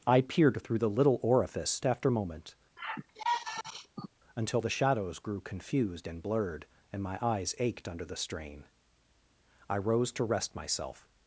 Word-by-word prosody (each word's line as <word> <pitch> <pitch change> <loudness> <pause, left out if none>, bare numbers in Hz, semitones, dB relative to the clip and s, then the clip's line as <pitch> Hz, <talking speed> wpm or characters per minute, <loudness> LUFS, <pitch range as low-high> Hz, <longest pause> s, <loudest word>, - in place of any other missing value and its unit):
I 125 +1 +9
peered 135 +2 +4
through 115 -1 -1
the 115 0 +3
little 130 +3 +5
orifice 125 +3 +2
after 130 +2 +3
moment, 100 - -1 1.8
until 115 0 0
the 115 - -2
shadows 105 - +2
grew 100 +2 -6
confused 95 - -3
and 85 0 -9
blurred 95 -7 -2 0.3
and 100 - -5
my 95 -1 -5
eyes 110 -6 +1
ached 120 -4 -2
under 85 -2 -8
the - - -10
strain. 75 -2 -6 1.0
I 100 - -1
rose 115 +4 +2
to - - 0
rest - - 0
myself. - - -4
110 Hz, 145 wpm, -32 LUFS, 90-125 Hz, 1.8 s, I